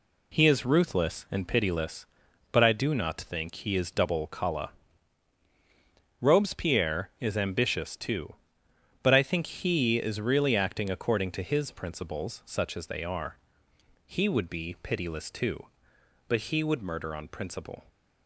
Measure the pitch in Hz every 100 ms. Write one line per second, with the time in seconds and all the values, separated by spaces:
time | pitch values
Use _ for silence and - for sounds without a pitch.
0 | _ _ _ - 156 131 120 156 175 92
1 | 82 - - 98 92 120 101 85 80 -
2 | - _ _ _ _ 120 117 110 143 151
3 | 82 - - 85 82 - 104 95 87 -
4 | 87 82 78 - 90 78 - - _ _
5 | _ _ _ _ _ _ _ _ _ _
6 | _ _ 123 180 208 - 165 120 80 80
7 | 95 _ 117 101 98 95 123 - 78 -
8 | - 101 71 - _ _ _ _ _ _
9 | 131 131 139 175 156 - 180 170 120 117
10 | 110 104 107 139 143 107 95 - 101 92
11 | - 110 95 92 90 147 143 - 90 -
12 | 82 76 92 - - - 87 92 - 80
13 | 85 90 78 - _ _ _ _ _ _
14 | _ - 202 139 87 82 82 - - 104
15 | 85 80 - - 117 78 - _ _ _
16 | _ _ _ 117 - 156 156 151 95 82
17 | 78 78 76 - 92 - 85 - - _
18 | _ _